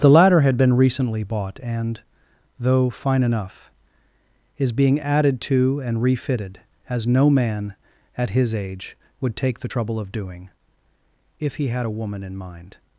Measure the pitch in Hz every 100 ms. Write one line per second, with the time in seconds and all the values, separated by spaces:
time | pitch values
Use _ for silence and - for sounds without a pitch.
0 | 143 151 190 175 139 123 131 123 131 -
1 | 123 110 104 110 95 - 120 117 113 113
2 | _ _ _ _ _ - 123 131 127 -
3 | 139 131 123 117 92 - - _ _ _
4 | _ _ _ _ _ - 131 113 135 143
5 | 143 147 147 131 - 131 131 143 127 113
6 | 127 127 - 123 95 95 _ _ - 123
7 | 113 127 147 135 120 107 101 - _ _
8 | _ - 120 113 123 110 95 95 - -
9 | _ _ 131 - 131 120 113 123 110 110
10 | 98 107 95 87 92 _ _ _ _ _
11 | _ _ _ _ 147 - 139 123 117 107
12 | 107 101 98 95 92 85 87 - _